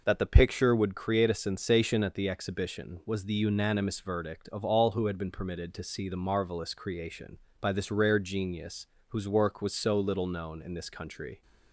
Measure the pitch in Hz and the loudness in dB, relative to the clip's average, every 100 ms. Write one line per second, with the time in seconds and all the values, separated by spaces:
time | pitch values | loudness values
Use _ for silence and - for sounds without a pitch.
0 | - 104 101 - 131 - 127 117 104 92 | 0 0 8 8 8 4 4 4 2 0
1 | - 110 113 107 101 95 - 117 113 113 | 0 4 4 2 -2 -4 4 4 4 0
2 | 101 - 98 92 - 92 90 - 60 87 | 0 -2 -4 -4 -8 -6 -6 -6 -12 -12
3 | - 110 95 104 107 101 104 104 98 - | -6 -6 -2 0 2 2 2 2 0 -4
4 | 98 87 80 80 - 104 98 110 117 104 | -6 -6 -6 -12 -10 -6 0 2 2 2
5 | 107 95 98 - 92 85 85 - - - | -2 -2 -6 -6 -6 -6 -8 -10 -10 -8
6 | 95 92 95 98 90 85 82 - 104 85 | -6 -4 -2 -2 -2 -6 -8 -8 -8 -8
7 | 82 - - - - _ 101 95 - 104 | -8 -12 -16 -18 -20 _ -2 -2 -2 2
8 | 107 107 92 98 92 85 82 - - _ | 4 4 0 -4 -4 -6 -10 -14 -16 _
9 | _ 113 101 107 104 - 101 - 113 104 | _ -6 0 2 2 0 -6 -2 0 2
10 | 98 95 92 87 82 80 87 87 - - | 0 -2 -2 -4 -8 -10 -10 -10 -10 -12
11 | 80 - 71 67 _ _ _ | -12 -10 -12 -12 _ _ _